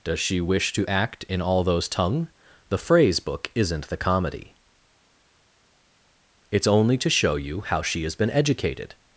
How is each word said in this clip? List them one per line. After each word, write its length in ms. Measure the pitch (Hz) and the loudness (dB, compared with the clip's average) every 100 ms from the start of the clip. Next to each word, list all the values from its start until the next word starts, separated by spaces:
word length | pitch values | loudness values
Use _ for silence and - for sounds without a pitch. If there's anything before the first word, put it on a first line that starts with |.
"Does 160 | - 78 | -4 -4
she 220 | - 92 | 0 -2
wish 320 | 87 95 - | 0 0 0
to 140 | - 95 | -2 0
act 360 | 95 - - | 0 -2 -6
in 160 | - 95 | -6 -4
all 220 | 87 92 | 0 2
those 240 | 90 87 - | 2 0 -2
tongue? 420 | - 90 143 165 _ _ - _ | 0 0 0 -4 _ _ -20 _
The 80 | 98 | -6
phrase 420 | - 170 123 82 | 2 4 6 2
book 320 | - 71 - | -4 -8 -6
isn't 360 | 120 92 80 - | -2 -2 -2 -6
the 80 | 82 | -4
comedy!" 580 | - 92 85 - - _ _ _ _ _ _ _ _ _ _ _ _ _ _ _ _ _ _ _ _ | 0 0 0 -6 -16 _ _ _ _ _ _ _ _ _ _ _ _ _ _ _ _ _ _ _ _
"It's 160 | 104 107 | 0 4
only 300 | 107 110 127 | 4 4 2
to 120 | - | 0
show 260 | - 87 73 | 2 2 0
you 260 | 71 85 | -4 -8
how 200 | - 80 | -2 -2
she 220 | 78 85 | -2 -4
has 120 | 78 - | -4 -2
been 140 | 107 | 0
educated." 680 | 147 143 135 82 65 50 - _ | 2 2 0 -2 -6 -12 -16 _